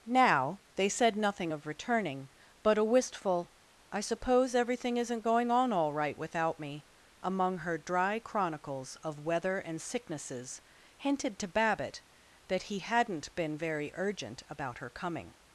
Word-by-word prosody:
Now 230 - +5 0.2
they 195 +1 +4
said 225 +2 +4
nothing 200 -6 0
of 150 -1 -7
returning, 150 - -2 0.3
but 215 0 +6
a 215 - +5
wistful 205 -7 +2 0.4
"I 195 - -2
suppose 250 +4 +3
everything 245 0 +1
isn't 240 -2 -1
going 235 +2 +3
on 245 -1 +4
all 160 -5 +3
right 150 -1 -1
without 160 0 -2
me" 150 -1 -9 0.4
among 185 0 +1
her 170 0 -2
dry 180 +6 +1
chronicles 150 - -3
of 155 -2 -8
weather 170 +4 0
and 165 -3 -6
sicknesses 145 - -7 0.4
hinted 280 -5 -1
to 205 - -4
Babbitt 215 +2 +1 0.5
that 185 -2 0
he 205 -2 -5
hadn't 205 -5 0
been 155 -4 -2
very 155 -2 -3
urgent 190 +3 -4
about - - -7
her - - -9
coming. - - -7
185 Hz, 150 wpm, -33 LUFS, 160-230 Hz, 0.5 s, but